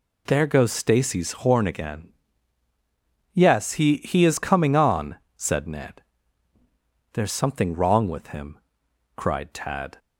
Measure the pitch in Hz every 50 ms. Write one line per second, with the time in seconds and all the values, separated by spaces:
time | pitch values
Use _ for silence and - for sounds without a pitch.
0 | _ _ _ _ _ - 139 143 156 143 - 139 123 110 - - - - 110 123
1 | 135 - - 92 82 - - - - 127 123 120 107 90 78 - 82 76 76 78
2 | 82 - _ _ _ _ _ _ _ _ _ _ _ _ _ _ _ _ _ _
3 | _ _ _ _ _ _ _ 175 180 175 135 107 - - - - 156 147 147 131
4 | - - - 180 170 165 156 - - - 196 180 160 143 139 156 151 127 92 80
5 | 73 73 - - _ _ _ _ - - 85 71 71 82 78 73 69 - - -
6 | _ _ _ _ _ _ _ _ _ _ _ _ _ _ _ _ _ _ _ _
7 | _ _ - 123 107 101 - - 135 139 - - 104 90 82 82 90 87 101 113
8 | 113 90 82 82 _ - - 76 71 71 76 _ _ _ _ _ _ _ _ _
9 | _ _ _ - - 90 78 69 73 - _ - - 71 71 69 69 - - -
10 | _ _ _